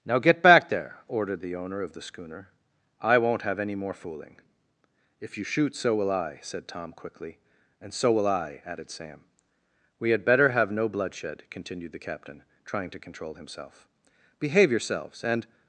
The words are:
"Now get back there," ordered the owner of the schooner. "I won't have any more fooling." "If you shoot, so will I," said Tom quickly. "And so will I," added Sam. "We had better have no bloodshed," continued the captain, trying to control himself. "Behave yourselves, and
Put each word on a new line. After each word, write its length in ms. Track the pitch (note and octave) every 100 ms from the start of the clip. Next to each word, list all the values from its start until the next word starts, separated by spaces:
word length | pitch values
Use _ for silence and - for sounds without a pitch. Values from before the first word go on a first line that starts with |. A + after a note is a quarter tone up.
"Now 140 | - B2+
get 240 | D#3 E3
back 280 | F3+ E3+ -
there," 280 | G2 C2+ - -
ordered 340 | A#2+ G2 F#2
the 140 | F2+
owner 260 | F2+ F#2 G2
of 100 | F2+
the 100 | -
schooner. 480 | - - E2 E2 G2+ _ _ _ _ _
"I 200 | A2 A#2+
won't 240 | A#2 A2+
have 160 | A2 F#2+
any 160 | G#2
more 180 | G2 G2
fooling." 460 | F#2 F2+ D2+ D2 - _ _ _ _ _ _ _ _
"If 180 | A2 -
you 60 |
shoot, 320 | F#2+ - C#3+
so 180 | - B2
will 160 | G#2+ G2
I," 300 | F#2+ D#2+ C#2
said 260 | - F2+ -
Tom 240 | F2 E2
quickly. 460 | E2 F2 - E2 - _ _ _ _
"And 140 | G2+
so 180 | - B2+
will 160 | A2 G2+
I," 360 | F#2+ D#2 C#2
added 240 | F2 D#2+ D#2
Sam. 360 | - D#2+ D2 _ _ _ _ _ _ _ _
"We 100 | A2+
had 160 | A2
better 240 | F#2+ B2+ C#3
have 220 | B2 G#2
no 180 | G#2+ A2+
bloodshed," 540 | G2+ F2+ - E2 D2 _
continued 420 | F#2+ F2 F2+ E2+
the 80 | D2
captain, 440 | - D#2 - C#2+ _ _
trying 260 | - G#2+ F2
to 80 | F2+
control 340 | - E2 D#2+
himself. 560 | D2+ D2+ - C#2 - _ _ _ _ _ _
"Behave 320 | D3+ F3 F3+
yourselves, 500 | A2+ - F2+ D2+ -
and 220 | A2+ A#2 - _